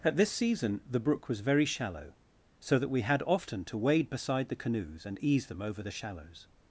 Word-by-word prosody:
At 160 - +3
this 205 +2 +5
season 205 - 0
the 125 0 +1
brook 150 +4 0
was 115 -5 -2
very 140 +6 +5
shallow, 95 - -4 0.5
so 135 - +3
that 140 - -2
we 130 -1 +1
had 140 +6 +2
often 140 - 0
to 110 - -6
wade 145 +8 +3
beside 130 -1 -2
the - - -3
canoes 95 -9 -4
and 100 -1 -8
ease 140 -4 +3
them 90 - -10
over 105 0 -6
the 105 - -7
shallows. 85 -7 -10
120 Hz, 215 wpm, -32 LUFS, 100-145 Hz, 0.5 s, this